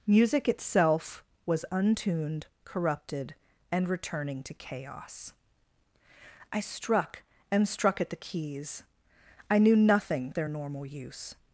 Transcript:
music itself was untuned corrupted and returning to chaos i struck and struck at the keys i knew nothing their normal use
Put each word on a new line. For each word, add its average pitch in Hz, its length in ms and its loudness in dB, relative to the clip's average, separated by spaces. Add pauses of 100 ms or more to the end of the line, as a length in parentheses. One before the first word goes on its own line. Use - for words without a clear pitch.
music 226 420 4
itself 165 720 0 (220)
was 165 260 -2
untuned 175 760 -2 (180)
corrupted 147 720 -4 (360)
and 180 160 -2
returning 147 540 -6
to - 120 -14
chaos - 800 -14 (1160)
i 214 80 -4
struck - 640 -2 (300)
and 202 180 2
struck - 320 0
at 165 80 -2
the 175 60 -8
keys 147 680 -10 (680)
i 208 100 6
knew 220 160 8
nothing 202 580 4
their 156 140 -2
normal 143 380 -6
use 139 500 -14 (200)